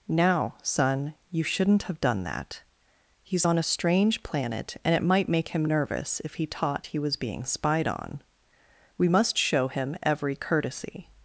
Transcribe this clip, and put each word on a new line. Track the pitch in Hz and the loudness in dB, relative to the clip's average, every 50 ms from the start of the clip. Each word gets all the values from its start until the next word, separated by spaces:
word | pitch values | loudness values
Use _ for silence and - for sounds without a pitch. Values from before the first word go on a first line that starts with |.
| _ | _
"Now, | - 160 165 170 185 180 156 117 113 - - - | 0 2 2 4 4 2 2 0 -4 -6 -8 -6
Son, | - - - 135 131 135 135 143 151 151 _ _ _ | -4 0 2 2 2 2 0 -4 -6 -8 _ _ _
you | 175 160 156 | -4 -2 -2
shouldn't | - - - 190 196 208 202 - | -2 0 2 4 4 4 4 2
have | - 165 - | -2 -4 0
done | - 127 113 98 92 | 2 2 2 0 -2
that. | 82 58 64 76 _ - - _ _ _ _ _ _ _ _ _ _ _ _ | -4 -6 -6 -8 _ -14 -16 _ _ _ _ _ _ _ _ _ _ _ _
He's | _ - 185 175 - | _ -4 -2 2 2
on | 170 170 165 | 4 4 2
a | 160 | 2
strange | - - - - 170 175 190 202 220 220 - _ | 0 -2 0 2 2 4 4 4 2 2 -2 _
planet | - - 147 131 117 117 104 - - - - _ | -4 -4 -2 -2 -2 -4 -6 -6 -8 -12 -4 _
and | - 170 | 2 2
it | - - | 4 4
might | 170 185 196 185 - | 4 4 4 4 2
make | 165 165 165 - | 0 0 0 0
him | - 165 156 | -2 0 0
nervous | 143 156 156 143 - - 64 - - - - - | 2 2 0 0 0 -2 -4 -4 -6 -8 -6 -8
if | - - | -8 -4
he | - 160 | -4 -6
taught | 151 - - - 147 143 - - | -6 -2 -2 -2 -2 -2 -4 -6
he | - - 151 | -6 -4 -2
was | 147 147 - | -2 -2 -2
being | - 135 113 85 69 123 | -2 -4 -6 -4 -6 -6
spied | - - - - 151 156 165 156 | -6 -6 -2 0 0 2 2 0
on. | - - - 50 50 - 143 _ _ _ _ _ _ _ _ _ _ _ _ _ _ _ | -2 -4 -4 -8 -10 -12 -12 _ _ _ _ _ _ _ _ _ _ _ _ _ _ _
We | - 180 | 0 2
must | 170 175 196 233 - - | 4 6 4 4 2 0
show | - - - - 139 127 | -2 0 2 2 2 0
him | 135 - 143 131 135 156 - - | 0 -2 -4 -4 -4 -6 -2 0
every | 151 151 - - 139 139 | 0 0 0 -2 -4 -4
courtesy. | - - - 170 151 - 131 - - - - - 185 170 - - - | -4 -2 0 0 0 0 -2 -6 -8 -10 -10 -10 -12 -16 -16 -20 -20